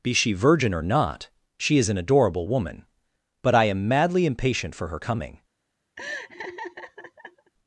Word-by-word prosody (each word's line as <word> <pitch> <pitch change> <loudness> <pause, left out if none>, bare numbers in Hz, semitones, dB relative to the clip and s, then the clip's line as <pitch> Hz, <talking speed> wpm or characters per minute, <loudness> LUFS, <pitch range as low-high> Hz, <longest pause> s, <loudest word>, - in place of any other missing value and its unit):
be 125 - -2
she 115 -2 +3
virgin 130 - +3
or 80 - -4
not, 85 - -1 0.3
she 150 - +2
is 120 -6 +2
an 105 - -1
adorable 90 -4 +2
woman; - - -4 0.6
but 125 -1 +3
I 115 -2 +7
am 100 0 -2
madly 175 +7 +2
impatient 130 -4 -2
for - - -8
her - - -10
coming." - - -7
120 Hz, 140 wpm, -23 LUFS, 100-140 Hz, 0.6 s, I